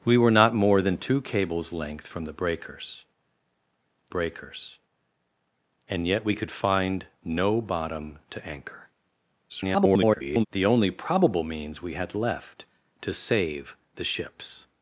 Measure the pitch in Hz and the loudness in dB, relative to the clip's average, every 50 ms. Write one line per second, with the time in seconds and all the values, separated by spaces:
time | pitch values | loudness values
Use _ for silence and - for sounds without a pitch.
0 | _ 120 120 123 117 117 110 107 110 117 117 107 101 104 101 98 92 98 90 85 | _ 4 6 6 6 8 8 8 8 6 6 4 4 6 6 6 4 2 0 0
1 | - - 131 139 135 - - 101 95 85 85 85 80 - 87 82 78 73 76 76 | 0 0 0 0 0 -2 -2 -2 0 0 -2 -4 -4 -4 -6 -6 -6 -6 -8 -12
2 | - - - 90 82 - 71 - 92 87 85 - - - - - - - - - | -14 -12 -10 -8 -8 -8 -6 -4 -2 -2 -2 -4 -8 -16 -16 -16 -16 -16 -16 -18
3 | _ _ _ _ _ _ _ _ _ _ _ _ _ _ _ _ _ _ _ _ | _ _ _ _ _ _ _ _ _ _ _ _ _ _ _ _ _ _ _ _
4 | _ _ - 90 85 82 - - - - - - - - - _ _ _ _ _ | _ _ -4 -2 -2 -2 -4 -10 -18 -16 -16 -16 -18 -18 -20 _ _ _ _ _
5 | _ _ _ _ _ _ _ _ _ _ _ _ _ _ _ _ _ - 101 87 | _ _ _ _ _ _ _ _ _ _ _ _ _ _ _ _ _ -8 -6 -4
6 | 85 87 95 113 - 107 104 - - 87 - - - 101 98 95 92 95 95 92 | 0 0 0 0 0 -2 -2 -2 -4 -8 -6 -2 0 0 2 2 0 -2 -2 -4
7 | - _ _ _ _ 80 80 85 92 101 107 117 113 101 92 85 80 80 80 78 | -8 _ _ _ _ -4 -2 0 0 2 0 0 -2 -4 -4 -4 -4 -6 -6 -8
8 | 78 76 73 73 _ _ - - - 85 76 71 - - - - - _ _ _ | -10 -12 -14 -18 _ _ -16 -14 -12 -12 -14 -12 -14 -18 -18 -18 -20 _ _ _
9 | _ _ _ _ _ _ _ _ _ _ - - 196 190 - 196 202 98 190 190 | _ _ _ _ _ _ _ _ _ _ -10 -6 -2 0 2 4 6 6 6 6
10 | 185 110 107 - - 71 - 117 107 _ - 101 92 101 120 120 104 92 90 - | 6 4 2 2 -2 -2 0 -2 -2 _ 0 0 2 4 4 4 2 0 -2 -6
11 | - - 170 190 185 139 95 85 78 80 80 78 76 76 78 - 90 87 76 80 | -6 -2 2 2 4 4 2 0 -2 -4 -6 -8 -8 -10 -10 -10 -10 -8 -6 -6
12 | 90 87 - 104 113 120 85 76 - - _ - - _ _ _ _ _ _ _ | -8 -6 -4 -4 -2 -2 -4 -6 -10 -18 _ -20 -20 _ _ _ _ _ _ _
13 | - 101 85 - - - 120 107 90 80 73 71 69 - - _ _ _ _ - | -8 -6 -6 -4 -2 0 0 0 0 -2 -4 -8 -12 -14 -20 _ _ _ _ -8
14 | 90 - - - 85 - _ - - - - - - _ _ _ | -6 -6 -6 -6 -8 -10 _ -14 -14 -14 -14 -16 -20 _ _ _